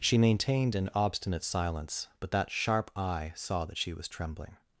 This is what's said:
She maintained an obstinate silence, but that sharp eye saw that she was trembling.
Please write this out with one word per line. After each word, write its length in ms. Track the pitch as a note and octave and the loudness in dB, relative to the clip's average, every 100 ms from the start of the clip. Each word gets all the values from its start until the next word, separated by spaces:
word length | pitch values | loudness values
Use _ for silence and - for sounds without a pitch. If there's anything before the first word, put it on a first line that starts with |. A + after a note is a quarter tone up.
She 160 | - A#2+ | 4 6
maintained 560 | A2+ G#2+ - C3+ C3 | 6 6 2 2 2
an 160 | G2+ F#2+ | 2 0
obstinate 480 | G#2 G#2 - G2 E2+ | 2 2 0 -2 -2
silence, 640 | - F#2 E2+ D#2+ D2+ - - _ | -2 0 0 -2 -6 -8 -10 _
but 120 | - | -2
that 180 | G2 - | 0 0
sharp 400 | - - A2 - | -2 2 2 0
eye 380 | - F#2 E2+ D#2+ | -4 -2 -2 -4
saw 300 | - - F#2 | -8 -2 -2
that 120 | D#2+ - | -2 -4
she 160 | - | -6
was 140 | E2 - | -6 -10
trembling. 500 | - E2 D#2 D#2 - _ _ | -6 -6 -6 -10 -14 _ _